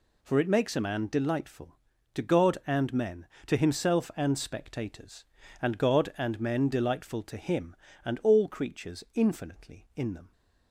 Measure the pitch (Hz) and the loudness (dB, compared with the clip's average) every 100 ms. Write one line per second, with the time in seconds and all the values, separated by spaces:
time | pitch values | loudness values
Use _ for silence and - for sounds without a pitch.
0 | _ _ - 135 170 208 226 - 104 107 | _ _ 0 2 4 2 2 -2 -2 -2
1 | 107 143 139 165 - - 80 _ _ _ | -2 -2 0 -2 -6 -18 -20 _ _ _
2 | _ - 107 170 185 - - 139 131 123 | _ -8 4 6 6 2 -2 -2 0 -2
3 | 110 87 85 - - 139 156 139 180 170 | -4 -8 -16 -20 -2 2 4 2 2 0
4 | - - 143 139 - 110 - - 107 - | 0 -2 0 0 -4 -10 -10 -8 -8 -10
5 | - - _ _ - - 123 110 131 139 | -20 -20 _ _ -20 -6 -4 0 4 4
6 | 156 - 123 107 113 120 139 131 120 127 | 2 -4 -4 -2 -2 0 0 0 0 -2
7 | - 117 - 107 - 165 85 - - - | -6 -10 -8 -10 -4 -4 -4 -18 -20 -12
8 | 117 120 110 107 98 - 131 - - 87 | -8 -2 4 4 4 -6 -8 -6 -12 -14
9 | - - 226 170 80 - - 95 _ - | -8 0 0 0 -10 -14 -20 -20 _ -6
10 | 120 87 90 _ _ _ _ | -6 -6 -14 _ _ _ _